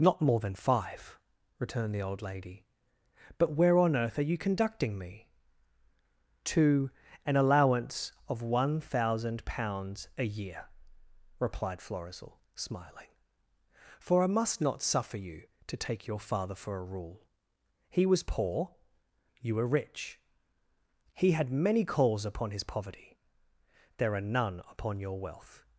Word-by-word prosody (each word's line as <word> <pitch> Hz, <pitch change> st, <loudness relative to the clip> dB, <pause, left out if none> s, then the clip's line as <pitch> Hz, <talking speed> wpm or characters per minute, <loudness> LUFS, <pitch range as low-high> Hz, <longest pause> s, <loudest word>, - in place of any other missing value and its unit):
'Not 180 Hz, +2 st, +7 dB
more 125 Hz, -7 st, +5 dB
than 100 Hz, -3 st, -4 dB
five,' -, -, -1 dB, 0.4 s
returned 110 Hz, -2 st, -3 dB
the 100 Hz, -, -2 dB
old 95 Hz, +2 st, -5 dB
lady; 95 Hz, -1 st, -10 dB, 0.7 s
'but 170 Hz, -1 st, +4 dB
where 175 Hz, +3 st, +6 dB
on 175 Hz, -4 st, +6 dB
earth 115 Hz, 0 st, 0 dB
are 145 Hz, -, +3 dB
you 165 Hz, +4 st, +1 dB
conducting 195 Hz, -, 0 dB
me?' 95 Hz, +5 st, -13 dB, 1.1 s
'To 145 Hz, -3 st, +4 dB, 0.3 s
an 145 Hz, -, +1 dB
allowance 135 Hz, -3 st, +5 dB, 0.2 s
of 120 Hz, -, -4 dB
one 130 Hz, +6 st, +1 dB
thousand 115 Hz, -3 st, -1 dB
pounds 100 Hz, -3 st, -5 dB
a 130 Hz, -, 0 dB
year,' 105 Hz, -5 st, -6 dB, 0.7 s
replied -, -, -3 dB
Florizel, 90 Hz, +1 st, -10 dB, 0.2 s
smiling. -, -, -9 dB, 0.9 s
'For 180 Hz, 0 st, +4 dB
I -, -, +5 dB
must 220 Hz, +4 st, +2 dB
not 140 Hz, -4 st, 0 dB
suffer 115 Hz, -, +1 dB
you 90 Hz, -6 st, -12 dB, 0.2 s
to -, -, -6 dB
take 115 Hz, +2 st, -5 dB
your 105 Hz, -2 st, -4 dB
father 100 Hz, -2 st, -4 dB
for 100 Hz, +1 st, -7 dB
a 90 Hz, -, -7 dB
rule. 90 Hz, +1 st, -11 dB, 0.6 s
He 180 Hz, +1 st, +3 dB
was 185 Hz, -2 st, +5 dB
poor, -, -, -2 dB, 0.7 s
you 115 Hz, -2 st, -2 dB
were 115 Hz, +2 st, +2 dB
rich. 140 Hz, +2 st, -2 dB, 0.9 s
He 185 Hz, 0 st, +4 dB
had 155 Hz, -6 st, 0 dB
many 205 Hz, +11 st, +4 dB
calls 120 Hz, -, +3 dB
upon 105 Hz, +1 st, -4 dB
his 100 Hz, -1 st, -4 dB
poverty: 100 Hz, -3 st, -9 dB, 0.8 s
there 115 Hz, -4 st, +1 dB
are 100 Hz, -, -2 dB
none 105 Hz, -4 st, -1 dB
upon 105 Hz, +2 st, -7 dB
your 95 Hz, -1 st, -6 dB
wealth. 95 Hz, -, -12 dB
115 Hz, 140 wpm, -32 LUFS, 100-150 Hz, 1.1 s, Not